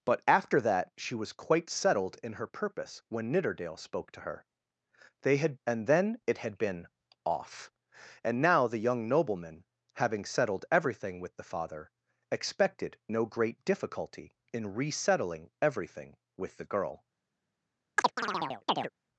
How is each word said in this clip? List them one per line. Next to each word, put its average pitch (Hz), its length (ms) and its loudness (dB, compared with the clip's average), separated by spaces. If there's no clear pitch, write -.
But - 220 2
after 170 360 6
that 98 360 2
she - 160 -6
was 110 180 -4
quite - 380 0
settled 104 540 0
in 113 100 -8
her 107 140 -6
purpose - 600 -8
when 113 220 -4
Nidderdale 92 460 -2
spoke - 360 -8
to 82 80 -16
her. 78 240 -10
They 139 160 2
had 147 280 -2
and 113 220 -2
then 190 400 2
it 117 100 0
had 110 180 -8
been 90 300 -2
off; - 460 -4
and 117 160 0
now 156 280 4
the 113 100 -2
young 117 300 0
nobleman, 92 560 -2
having 110 300 -2
settled 104 460 0
everything 113 500 0
with 87 160 -10
the - 140 -16
father, 82 400 -8
expected - 680 -2
no 113 180 2
great 113 380 -2
difficulty - 720 -4
in 104 240 -6
resettling 123 760 0
everything 82 560 -2
with - 220 -8
the 80 80 -10
girl. 87 380 -4